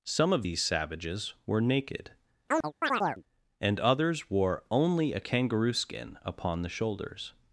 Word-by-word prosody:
Some 160 +5 +3
of 115 - +1
these 85 -3 -1
savages 85 +6 -2
were 110 +2 +1
naked, 135 +3 0 1.5
and 100 0 +2
others 150 +6 +3
wore 95 -2 +1
only 155 +4 +3
a - - -3
kangaroo 120 -2 +1
skin - - -3
upon 85 0 -4
the 85 - -5
shoulders. 105 +1 -5
110 Hz, 130 wpm, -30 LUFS, 95-135 Hz, 1.5 s, Some